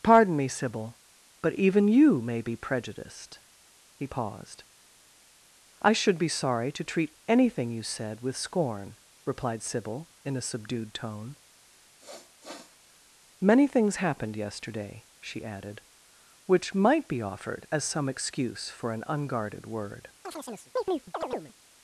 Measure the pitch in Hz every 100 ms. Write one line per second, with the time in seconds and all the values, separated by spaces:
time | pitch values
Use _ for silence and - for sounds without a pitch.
0 | - 226 208 151 135 - 131 113 113 -
1 | _ - _ _ 160 - 190 196 202 233
2 | 302 156 117 117 117 117 - 131 107 -
3 | - - - - - _ _ _ _ _
4 | 139 - 107 107 - - - _ _ _
5 | _ _ _ _ _ _ _ _ 208 220
6 | - 170 165 - 139 120 123 - 170 -
7 | 156 - - 233 247 180 120 113 107 -
8 | 110 110 127 - - 185 139 104 98 107
9 | _ _ - 131 127 113 - 123 107 120
10 | 170 _ 143 131 - 120 107 123 110 -
11 | 113 104 113 147 _ _ _ _ _ _
12 | - - - _ - - - _ _ _
13 | _ _ _ _ 190 240 285 254 214 -
14 | 185 139 110 107 104 - - 107 101 107
15 | - _ - - 113 98 101 104 - _
16 | _ _ _ _ - 180 - 196 208 311
17 | - 127 101 98 - - - 151 - 160
18 | 139 127 - - 120 104 - - 117 110
19 | - 147 143 123 104 95 107 113 101 107
20 | - _ 381 330 262 214 - 523 415 339
21 | - - 285 359 311 - _ _